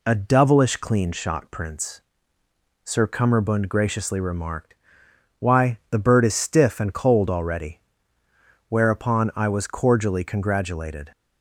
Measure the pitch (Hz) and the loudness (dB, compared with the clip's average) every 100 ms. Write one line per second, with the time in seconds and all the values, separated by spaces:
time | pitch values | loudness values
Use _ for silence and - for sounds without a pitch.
0 | - 113 101 131 135 143 127 - - 110 | 0 -2 2 4 6 6 4 -2 -2 -2
1 | 87 80 - 78 - - 80 78 - - | -2 -6 -6 -6 -8 -12 -12 -10 -12 -12
2 | _ _ _ _ _ _ _ _ - - | _ _ _ _ _ _ _ _ -6 0
3 | 110 - 120 117 104 104 98 107 104 - | 0 0 2 2 2 -2 0 0 0 -2
4 | - 98 92 87 82 80 _ _ _ _ | -6 -4 -4 -4 -6 -8 _ _ _ _
5 | _ _ _ _ 120 127 127 117 _ 113 | _ _ _ _ 2 2 2 -4 _ -2
6 | 101 123 117 - - 160 127 - 101 - | 4 4 4 0 0 2 2 0 -6 -2
7 | 131 113 92 87 85 82 78 - _ _ | 2 2 2 -2 -4 -6 -8 -14 _ _
8 | _ _ _ _ _ _ _ 113 113 110 | _ _ _ _ _ _ _ 0 2 0
9 | 123 113 110 - 107 101 - - 127 120 | 0 0 -2 -2 -2 -2 -6 -2 2 2
10 | 107 92 87 104 98 98 90 82 80 76 | 2 -2 -4 -4 -2 -2 -4 -8 -10 -12
11 | 71 _ _ _ | -16 _ _ _